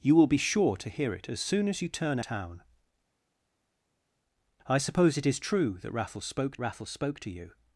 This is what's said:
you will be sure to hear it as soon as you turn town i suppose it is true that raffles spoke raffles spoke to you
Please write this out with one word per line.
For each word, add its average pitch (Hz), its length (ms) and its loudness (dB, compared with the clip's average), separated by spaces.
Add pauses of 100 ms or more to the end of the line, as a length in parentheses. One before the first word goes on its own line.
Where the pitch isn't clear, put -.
you 143 140 6
will 160 120 10
be 143 100 4
sure 143 400 2
to - 120 -10
hear 123 240 -2
it - 160 -10
as 120 100 -6
soon 208 280 0
as 202 140 -2
you 170 80 -4
turn 147 320 -2
town 90 420 -8 (2000)
i 131 100 2
suppose 156 400 4
it 139 80 -4
is 139 140 2
true 131 420 0
that - 120 -10
raffles 107 320 -6
spoke 135 340 -4
raffles 113 300 -6
spoke 143 300 -6
to 110 100 -10
you 87 240 -12 (220)